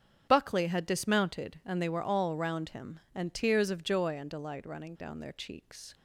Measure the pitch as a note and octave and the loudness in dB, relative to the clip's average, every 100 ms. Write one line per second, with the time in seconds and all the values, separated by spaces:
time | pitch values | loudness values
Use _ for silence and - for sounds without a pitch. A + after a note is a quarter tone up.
0 | _ _ _ C#4 - G3 E3+ F3+ E3 F3+ | _ _ _ 6 6 0 2 0 0 0
1 | - G#3+ F#3 - - D#3+ - F3+ E3+ E3 | 4 4 4 -2 -8 -10 -4 -2 0 0
2 | - G3+ F3+ D#3 E3 E3 D#3+ - - E3 | 0 2 2 0 0 -2 -4 -8 -12 -14
3 | _ F#3+ F3 - A3+ A3 G3+ F3+ E3 G3 | _ -6 -4 0 4 4 4 0 0 2
4 | E3+ D3 D3 D#3 D3+ C#3+ - D3+ D#3+ E3+ | 2 -2 -6 -8 -8 -8 -10 -10 -10 -10
5 | - D#3 D3+ - - D#2+ _ - - - | -10 -8 -10 -10 -12 -12 _ -16 -16 -16